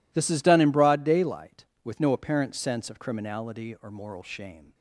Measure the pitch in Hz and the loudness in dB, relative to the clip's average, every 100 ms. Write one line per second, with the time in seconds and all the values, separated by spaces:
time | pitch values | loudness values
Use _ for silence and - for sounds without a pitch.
0 | _ 160 156 160 180 170 151 147 147 147 | _ -4 -2 2 6 6 6 6 4 4
1 | 143 165 170 80 80 _ _ _ 117 110 | 2 2 0 -6 -14 _ _ _ -12 -2
2 | 147 123 - 151 131 - 139 117 - 113 | 0 0 -2 -2 -2 -6 -6 -6 -8 -12
3 | - 110 104 107 113 110 113 110 104 104 | -8 -8 -6 -8 -10 -10 -12 -14 -16 -14
4 | 104 92 - - 98 82 73 _ | -14 -14 -14 -14 -14 -18 -20 _